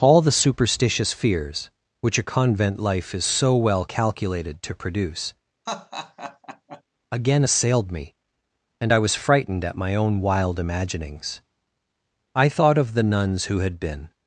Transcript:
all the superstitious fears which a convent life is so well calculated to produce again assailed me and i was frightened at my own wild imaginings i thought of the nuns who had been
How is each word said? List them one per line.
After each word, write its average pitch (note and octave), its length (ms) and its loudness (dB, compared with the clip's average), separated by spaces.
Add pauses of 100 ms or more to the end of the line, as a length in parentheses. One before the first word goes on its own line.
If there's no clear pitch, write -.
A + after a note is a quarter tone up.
all D#3 220 8
the D#3 80 4
superstitious A#2+ 800 0
fears D#2 560 -4 (300)
which - 180 -2
a A2+ 60 -2
convent G#2 560 0
life G2 340 -4
is F#2 100 -6
so C3 320 0
well G#2 300 2
calculated F2+ 800 -4
to F#2 120 -10
produce F2+ 580 -6 (1800)
again C3 320 2
assailed A#2+ 500 2
me D2+ 220 -10 (680)
and A2+ 140 2
i A2+ 80 6
was G#2+ 160 0
frightened G2 480 0
at E2+ 120 -6
my F#2+ 200 -2
own G#2+ 240 2
wild F#2 400 0
imaginings E2+ 840 -6 (920)
i C3+ 120 4
thought D3+ 300 4
of A#2+ 160 0
the A#2 80 2
nuns G2+ 440 0
who G2+ 120 -2
had F2+ 220 -2
been D2+ 300 -8 (160)